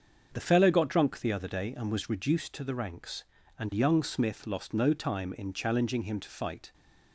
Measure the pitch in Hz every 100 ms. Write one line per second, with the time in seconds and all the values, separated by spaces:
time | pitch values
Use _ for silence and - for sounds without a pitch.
0 | _ _ _ - - 175 190 175 160 175
1 | 143 - 117 101 90 95 101 127 110 107
2 | - 101 135 160 - - 135 123 104 85
3 | - - - _ _ - 107 101 139 160
4 | 147 - 113 - - 98 - 110 131 151
5 | 143 98 92 - 98 - 113 120 120 120
6 | 101 104 - - 98 85 - _ _ _
7 | _